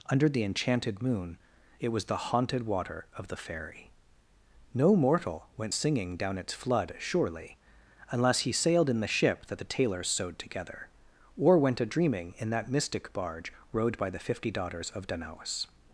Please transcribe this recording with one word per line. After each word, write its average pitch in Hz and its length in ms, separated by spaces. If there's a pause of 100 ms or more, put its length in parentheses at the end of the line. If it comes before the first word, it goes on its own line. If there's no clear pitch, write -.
Under 139 180
the 139 160
enchanted 107 580
moon 95 360 (420)
it 120 100
was 113 160
the - 240
haunted 123 340
water 90 520
of 92 120
the - 100
fairy. - 540 (840)
No 156 220
mortal 139 520 (100)
went 110 180
singing 101 440
down 95 220
its - 140
flood, 113 460
surely, 90 580 (540)
unless 123 300
he 123 120
sailed 170 360
in 113 120
the 101 60
ship - 400
that - 140
the - 120
tailors 95 380
sewed 90 300
together, - 500 (480)
or 175 220
went 131 220
a 120 60
dreaming 104 520
in 110 120
that 113 200
mystic 127 420
barge 82 400 (200)
rowed 117 240
by 98 140
the 92 80
fifty - 320
daughters 87 400
of 95 160
Danaus. - 600 (240)